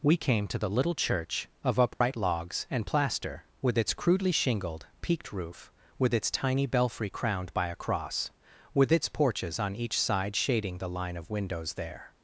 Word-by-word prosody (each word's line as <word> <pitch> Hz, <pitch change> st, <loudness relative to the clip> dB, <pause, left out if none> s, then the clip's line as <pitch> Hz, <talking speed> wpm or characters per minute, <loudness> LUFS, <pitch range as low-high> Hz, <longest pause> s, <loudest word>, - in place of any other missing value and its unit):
We 155 Hz, +4 st, +6 dB
came 115 Hz, -10 st, +1 dB
to -, -, -2 dB
the 105 Hz, -, -1 dB
little 130 Hz, -, +2 dB
church, 85 Hz, -, 0 dB, 0.2 s
of -, -, +1 dB
upright 125 Hz, +1 st, +3 dB
logs 85 Hz, -5 st, -1 dB
and -, -, -1 dB
plaster, -, -, 0 dB, 0.2 s
with 125 Hz, -3 st, +2 dB
its 115 Hz, -, +3 dB
crudely 185 Hz, +1 st, +3 dB
shingled, 100 Hz, -, 0 dB
peaked 170 Hz, -2 st, -2 dB
roof, 90 Hz, -4 st, -8 dB, 0.3 s
with 125 Hz, -2 st, +4 dB
its 115 Hz, -4 st, +2 dB
tiny 135 Hz, +1 st, +2 dB
belfry 125 Hz, -5 st, 0 dB
crowned 95 Hz, -4 st, -3 dB
by 90 Hz, -, +1 dB
a 85 Hz, -, -6 dB
cross, -, -, -2 dB, 0.4 s
with 140 Hz, +3 st, +5 dB
its 165 Hz, -, +4 dB
porches 110 Hz, -, 0 dB
on 100 Hz, -1 st, -1 dB
each 120 Hz, 0 st, -1 dB
side 100 Hz, -1 st, +1 dB
shading 105 Hz, -9 st, +1 dB
the 90 Hz, 0 st, -5 dB
line 90 Hz, -1 st, -4 dB
of 85 Hz, -, -10 dB
windows 95 Hz, -6 st, -3 dB
there. -, -, -9 dB
105 Hz, 180 wpm, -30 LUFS, 90-130 Hz, 0.4 s, We